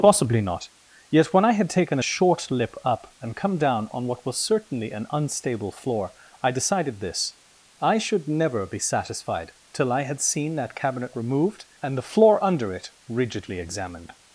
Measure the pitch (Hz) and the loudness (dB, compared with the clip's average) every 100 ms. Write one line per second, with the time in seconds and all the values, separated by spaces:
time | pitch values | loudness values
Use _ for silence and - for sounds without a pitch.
0 | 202 208 123 117 98 87 - _ _ - | 8 6 4 2 2 -4 -8 _ _ -20
1 | - 156 156 190 220 214 180 185 165 139 | 2 4 6 4 4 2 2 2 0 0
2 | - - 185 170 - 127 113 - 127 117 | -2 2 4 4 0 -2 -2 -2 -2 -2
3 | - - 120 113 196 180 143 117 107 123 | -6 -12 -10 -4 -2 0 2 0 -2 -6
4 | 123 123 135 - - 220 214 127 104 107 | -4 -4 -4 -4 0 0 0 -6 -4 -6
5 | 113 151 147 - 139 113 101 - 131 113 | -4 -2 -2 -2 -4 -4 -6 -6 -4 -2
6 | 92 - - - 127 127 - 196 147 101 | -4 -10 -20 -2 -2 0 0 0 -2 -4
7 | 98 - - - _ _ _ _ 147 220 | -8 -6 -6 -8 _ _ _ _ 0 2
8 | - 202 147 156 160 117 92 101 - 120 | 0 -2 0 0 0 0 -4 -4 -2 -2
9 | - 113 - 92 82 - - - 131 127 | -4 -8 -4 -6 -6 -16 -14 -2 0 0
10 | 139 143 - 156 151 156 117 - 139 127 | -2 -4 -2 -2 -4 -4 -6 -4 -4 -4
11 | 123 123 117 139 180 214 - _ 139 135 | -8 -6 -2 2 2 -2 -20 _ -4 -4
12 | - - 220 208 196 170 107 92 - _ | -2 6 6 6 2 0 -2 -6 -10 _
13 | - 117 123 104 - 90 85 95 92 85 | -6 -2 -2 -2 -6 -8 -6 -8 -8 -10
14 | 85 - _ | -16 -20 _